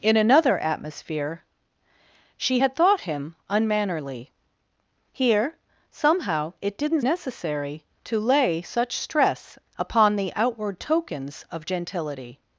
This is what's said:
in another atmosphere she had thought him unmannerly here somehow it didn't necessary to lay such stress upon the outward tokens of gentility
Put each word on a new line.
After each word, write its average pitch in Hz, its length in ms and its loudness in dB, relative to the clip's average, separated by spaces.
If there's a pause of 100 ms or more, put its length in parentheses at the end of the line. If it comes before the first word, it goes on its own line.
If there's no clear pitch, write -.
in 220 160 4
another 226 400 4
atmosphere 156 840 -6 (920)
she 254 260 0
had 262 180 2
thought 370 240 4
him 147 340 -6 (140)
unmannerly 190 800 -2 (800)
here 247 460 2 (340)
somehow 208 720 0
it 202 160 -4
didn't 294 260 0
necessary 156 800 -4 (220)
to 214 160 -2
lay 220 400 2
such - 380 -4
stress - 580 -2 (220)
upon 208 380 2
the 196 200 -4
outward 214 420 -2
tokens 165 720 -4
of 160 140 -8
gentility 151 760 -6 (180)